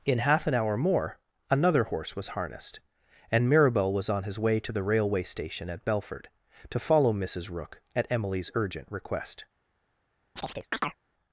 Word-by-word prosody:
In 135 -3 +2
half 145 +7 +3
an 145 - +3
hour 110 -3 +1
more, - - +1 0.3
another 145 -2 +5
horse 80 -8 -5
was - - -5
harnessed, - - -6 0.5
and 115 +2 +4
Mirabel 125 -10 +6
was 100 0 -1
on 100 -2 0
his 100 +1 -5
way 110 0 +3
to 110 - -7
the 105 -3 -2
railway 105 -1 +2
station 90 0 -6
at 85 - -9
Belford, 105 -2 -3 0.4
to - - -2
follow 150 -7 +5
Missus 90 -4 -4
Rook 85 -4 -10
at - - 0
Emily's 95 -7 -1
urgent 105 -5 -2
request. - - -6
110 Hz, 155 wpm, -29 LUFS, 95-120 Hz, 0.5 s, Mirabel